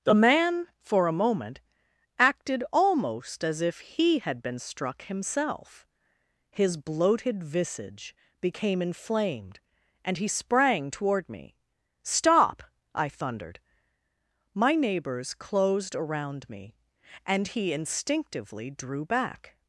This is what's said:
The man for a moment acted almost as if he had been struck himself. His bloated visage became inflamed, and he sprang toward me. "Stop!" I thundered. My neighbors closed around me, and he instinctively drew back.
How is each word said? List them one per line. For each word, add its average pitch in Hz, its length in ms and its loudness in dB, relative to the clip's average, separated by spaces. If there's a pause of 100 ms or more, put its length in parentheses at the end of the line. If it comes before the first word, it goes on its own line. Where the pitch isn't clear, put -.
The 214 120 8
man 330 540 6 (100)
for 180 300 2
a 165 40 2
moment 160 480 0 (580)
acted 262 540 2
almost 262 720 2
as 160 160 -2
if 170 200 -2
he 330 400 2
had 123 220 -4
been 123 180 -4
struck - 440 -8
himself. - 840 -6 (640)
His 185 260 0
bloated 185 680 0
visage 139 720 -6 (260)
became 185 400 0
inflamed, 175 800 -4 (440)
and 180 140 -2
he 202 100 -2
sprang 240 600 2
toward 196 380 -2
me. 80 280 -14 (460)
"Stop!" - 600 4 (320)
I 147 140 0
thundered. 110 500 -8 (920)
My 247 200 2
neighbors 175 600 -2
closed 196 600 0
around 143 540 -6
me, 98 260 -14 (500)
and 196 220 0
he 190 260 -2
instinctively 139 960 -4
drew 139 360 -8
back. - 520 -6 (100)